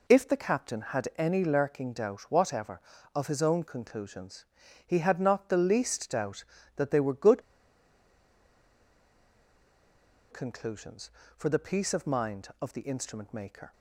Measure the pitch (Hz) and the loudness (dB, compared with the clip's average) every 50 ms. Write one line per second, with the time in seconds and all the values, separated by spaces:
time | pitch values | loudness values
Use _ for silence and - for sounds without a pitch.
0 | _ _ 233 269 - - 285 262 - - 160 139 - - 120 110 110 - - 135 | _ _ 6 6 6 2 -2 -2 0 -2 -2 -2 -2 -6 -8 -8 -8 -4 -4 -4
1 | - - _ - 160 165 185 190 185 160 143 143 143 139 - - 131 127 117 120 | -4 -4 _ -2 -2 0 0 0 2 2 2 2 2 0 -4 -8 -8 -8 -6 -6
2 | 113 101 98 101 - - 139 165 190 - - 113 107 - 95 - _ - - - | -6 -6 -6 -8 -8 0 2 2 2 2 -2 -6 -6 -8 -12 -16 _ -20 -20 -20
3 | - - _ 147 135 - 151 131 156 156 165 175 - - - 127 113 - - 110 | -20 -6 _ -4 -2 -2 -2 0 2 2 2 0 -2 -6 -8 -10 -10 -8 -8 -10
4 | 101 98 - 95 90 95 - - - _ _ _ - - - - _ _ 175 175 | -10 -8 -12 -14 -14 -14 -18 -20 -20 _ _ _ -20 -20 -20 -20 _ _ -2 2
5 | 156 190 185 170 190 196 202 196 - _ 190 180 175 185 208 240 247 - - - | 2 2 2 4 4 2 2 2 0 _ 2 2 4 4 4 2 2 -2 -4 -6
6 | - - - 117 104 98 95 - - _ - - - _ _ - 143 - - 147 | -6 -4 -2 -2 -2 -2 -6 -12 -18 _ -20 -20 -20 _ _ -4 -2 2 2 2
7 | 139 139 135 - - 208 262 - - _ _ _ _ _ _ _ _ _ _ _ | 2 2 -2 6 6 6 6 6 2 _ _ _ _ _ _ _ _ _ _ _
8 | _ _ _ _ _ _ _ _ _ _ _ _ _ _ _ _ _ _ _ _ | _ _ _ _ _ _ _ _ _ _ _ _ _ _ _ _ _ _ _ _
9 | _ _ _ _ _ _ _ _ _ _ _ _ _ _ _ _ _ _ _ _ | _ _ _ _ _ _ _ _ _ _ _ _ _ _ _ _ _ _ _ _
10 | _ _ _ _ _ _ - - 147 123 - - - 117 107 - - - 78 - | _ _ _ _ _ _ -12 -8 -8 -8 -8 -8 -8 -8 -8 -8 -14 -16 -16 -16
11 | - - _ - - - - _ - 151 143 151 - - 190 196 196 - - 170 | -20 -20 _ -20 -20 -20 -16 _ -2 0 0 0 -2 -2 -2 -2 0 0 -4 -2
12 | - 156 135 123 113 107 101 98 - - - _ 147 131 - 123 - 139 135 127 | -2 0 0 0 0 -2 -4 -8 -12 -18 -10 _ -10 -8 -8 -8 -6 -6 -6 -6
13 | - - - 107 104 - - 110 101 98 - - - - _ _ | -6 -10 -10 -12 -12 -10 -10 -10 -10 -10 -14 -18 -20 -20 _ _